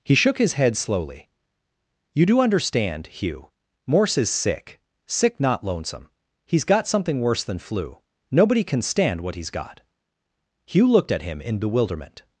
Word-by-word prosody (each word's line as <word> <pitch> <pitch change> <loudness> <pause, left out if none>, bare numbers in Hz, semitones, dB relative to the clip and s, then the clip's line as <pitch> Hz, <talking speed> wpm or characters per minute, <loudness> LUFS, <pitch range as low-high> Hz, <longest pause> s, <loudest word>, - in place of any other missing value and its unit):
He 140 - +4
shook 265 - +5
his 225 - +2
head 130 -5 +2
slowly. 80 -10 -4 0.8
"You 160 +4 +4
do 235 +7 +5
understand, 120 - 0
Hugh. - - -8 0.4
Morse 200 +9 +3
is - - +2
sick, - - -3 0.3
sick 235 0 0
not 130 -4 0
lonesome. 85 -5 -7 0.4
He's 165 -4 +1
got 205 +3 +2
something 175 -11 -1
worse 120 -1 0
than 95 -4 -7
flu. - - -8 0.3
Nobody 220 +5 +4
can 135 -10 -2
stand 90 -4 0
what 90 0 -7
he's 85 -2 -8
got." - - -10 0.8
Hugh 215 +9 +4
looked 220 -7 +4
at - - -1
him 80 -4 -9
in 110 +4 -4
bewilderment. 105 - -3
125 Hz, 160 wpm, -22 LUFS, -, 0.8 s, shook